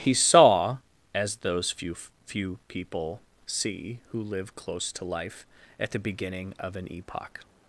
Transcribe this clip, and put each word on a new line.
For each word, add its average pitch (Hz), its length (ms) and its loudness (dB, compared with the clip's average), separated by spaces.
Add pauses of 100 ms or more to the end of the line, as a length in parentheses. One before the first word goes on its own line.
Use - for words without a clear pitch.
He 131 120 4
saw, 120 600 8 (360)
as 101 300 -2
those 87 260 0
few, - 240 -8 (320)
few 95 320 -6 (100)
people 90 540 -6 (240)
see 107 540 -6 (120)
who 113 120 -6
live 101 320 -8
close - 380 -8
to - 120 -10
life 87 400 -8 (340)
at 107 140 -4
the 113 80 -4
beginning 95 580 -6
of 92 200 -10
an 92 120 -10
epoch. - 500 -12 (300)